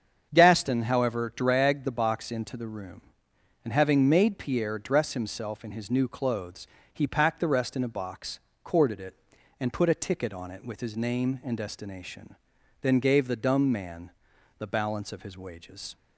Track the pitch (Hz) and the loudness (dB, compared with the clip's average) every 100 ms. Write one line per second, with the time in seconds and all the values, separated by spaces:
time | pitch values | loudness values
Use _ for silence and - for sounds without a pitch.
0 | _ _ _ 151 175 170 - 120 113 127 | _ _ _ 8 8 8 2 -2 2 2
1 | 120 117 117 - 127 127 139 143 131 117 | 2 0 -6 0 2 4 2 2 -4 0
2 | 113 110 - 117 110 117 113 107 95 95 | 0 -2 -6 -6 -6 -8 -8 -10 -12 -16
3 | _ _ _ _ _ _ - 120 147 143 | _ _ _ _ _ _ -2 2 4 6
4 | 135 165 220 196 - 127 107 107 - 139 | 6 6 4 0 -4 -2 -2 -6 2 2
5 | 151 131 110 - 107 107 110 104 98 123 | 2 -6 -6 -6 -8 -8 -10 -10 -2 0
6 | 127 - 131 110 90 98 - _ _ - | 0 -2 -2 -2 -6 -14 -20 _ _ -4
7 | 147 - 156 - 165 131 120 131 123 104 | -2 2 0 0 0 0 0 -6 -6 -6
8 | 92 95 - - _ _ - 170 135 101 | -10 -10 -14 -16 _ _ -2 2 2 0
9 | 95 _ _ _ _ _ 123 - 170 151 | -12 _ _ _ _ _ -6 2 2 2
10 | - 180 110 95 90 95 123 104 117 107 | -2 -4 -4 -6 -12 -12 -12 -8 -8 -4
11 | 117 123 127 131 131 110 104 - 101 95 | -2 0 -2 -4 -6 -6 -6 -10 -12 -12
12 | 90 - - - _ _ _ _ 135 131 | -14 -16 -20 -20 _ _ _ _ 2 2
13 | 135 143 127 117 127 139 139 110 90 82 | 4 2 2 -2 0 2 2 0 -4 -12
14 | 85 _ _ _ _ _ 104 110 107 107 | -14 _ _ _ _ _ -4 -2 -2 -4
15 | 101 95 104 95 92 82 - - - - | -8 -12 -12 -14 -14 -14 -18 -16 -16 -18
16 | _ | _